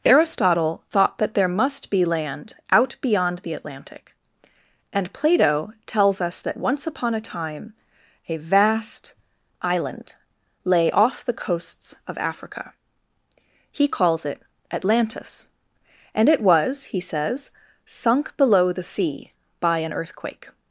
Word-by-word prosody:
Aristotle 185 - +4
thought 195 -1 +2
that 215 0 -1
there 195 -2 +3
must 260 +10 -1
be 185 -3 +3
land 160 +1 -4 0.2
out 260 - +4
beyond 180 -8 0
the 170 -2 -6
Atlantic, 145 -3 -12 0.8
and 195 -1 -3
Plato 215 - +2
tells 200 -2 +2
us 175 -1 +1
that - - -5
once 285 +4 -1
upon 245 -7 -2
a 220 - -2
time 170 0 -6 0.5
a 165 - -3
vast 210 +7 +2 0.5
island - - -3 0.5
lay 175 -3 +3
off 225 +6 +2
the 245 -2 -3
coasts 175 -2 -3
of - - -8
Africa; - - -6 1.0
he 290 -1 +2
calls 165 - +1
it 145 - -5 0.3
Atlantis, 220 +3 0 0.7
and 220 +2 +4
it 310 -4 +5
was, 200 - +4
he 190 - -4
says, 180 - -2 0.3
sunk 255 +5 +1
below 195 -10 +4
the 180 -1 0
sea 165 -8 -1 0.3
by 170 -1 +2
an 160 -1 -4
earthquake. 165 - -8
195 Hz, 130 wpm, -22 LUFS, 170-230 Hz, 1.0 s, it